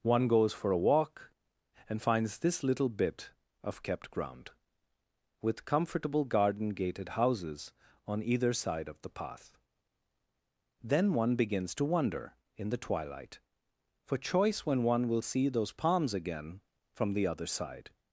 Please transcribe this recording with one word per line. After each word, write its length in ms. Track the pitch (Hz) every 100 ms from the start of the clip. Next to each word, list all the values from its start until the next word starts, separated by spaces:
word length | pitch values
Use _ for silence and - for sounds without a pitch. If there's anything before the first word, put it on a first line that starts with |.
One 260 | 117 120 127
goes 240 | 113 110
for 200 | - 101
a 60 | 90
walk 540 | 101 151 156 - - _ _ _ _ _ -
and 140 | 110
finds 380 | - 113 110 -
this 240 | 170 -
little 260 | 131 131 135
bit 420 | 104 90 - - _ _ _
of 200 | 98 -
kept 260 | - 90 -
ground, 400 | 87 71 64 - _ _ _ _ _ _ _ _ _
with 220 | 110 113
comfortable 600 | - 147 170 165 147 147
garden 440 | 135 110 101 104 107
gated 400 | 95 92 87 90
houses 640 | - 127 113 82 76 - _ _ _ -
on 160 | 104
either 280 | 113 123 120
side 360 | 120 - 82 78
of 120 | 76
the 60 | 82
path. 480 | - 73 - - _ _ _ _ _ _ _ _ _ _ _ _ _
Then 300 | 113 147 202
one 220 | 139 113
begins 400 | 120 110 101 92
to 100 | -
wonder 500 | 143 175 127 71 57 _ _ -
in 120 | 104
the 80 | 120
twilight, 640 | - 85 73 69 - - _ _ _ _ _ _
for 140 | - 131
choice 480 | - 185 208 208
when 160 | - 131
one 260 | 117 120 120
will 140 | 117
see 300 | - 131 135
those 240 | 123 104
palms 400 | - 160 180 143
again 480 | 98 85 80 76 95 _ _ _
from 180 | - 104
the 160 | 101 95
other 200 | 80 82
side. 440 | - 73 64 - _ _